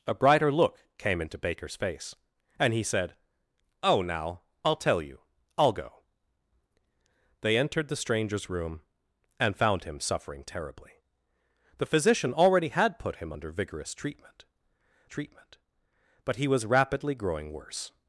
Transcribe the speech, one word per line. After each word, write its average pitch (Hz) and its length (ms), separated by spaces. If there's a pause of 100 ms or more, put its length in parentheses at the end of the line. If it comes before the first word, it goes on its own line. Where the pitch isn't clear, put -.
A 113 80
brighter 147 360
look 151 280 (180)
came 90 240
into 80 160
Baker's 85 380
face - 400 (440)
and 127 140
he 113 100
said: 92 320 (680)
"Oh, 147 220
now, 87 380 (220)
I'll 156 120
tell 107 260
you; 69 200 (360)
I'll 147 140
go." 78 320 (1400)
They 110 160
entered 151 300
the 143 80
stranger's 107 540
room 82 320 (580)
and 107 180
found 104 260
him 73 160
suffering 73 440
terribly. - 480 (840)
The 147 100
physician 156 460
already 175 340
had 170 320
put - 160
him 80 180
under 78 200
vigorous 85 420
treatment - 500 (640)
treatment, - 500 (680)
but 123 120
he 139 120
was 127 180
rapidly 135 480
growing 80 380
worse. - 400 (160)